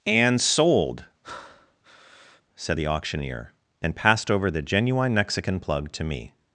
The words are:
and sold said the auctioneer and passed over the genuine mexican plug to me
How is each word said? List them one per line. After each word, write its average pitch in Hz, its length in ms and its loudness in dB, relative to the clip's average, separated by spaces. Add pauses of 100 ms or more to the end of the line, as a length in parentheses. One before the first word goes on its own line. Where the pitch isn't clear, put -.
and 120 340 4
sold 95 640 2 (1500)
said 80 220 -4
the 78 100 -4
auctioneer 71 680 -6 (280)
and 82 140 -4
passed 110 340 2
over 98 220 2
the 78 100 -2
genuine 123 540 0
mexican 95 440 -2
plug 76 340 -4
to 82 100 -6
me 67 320 -6 (180)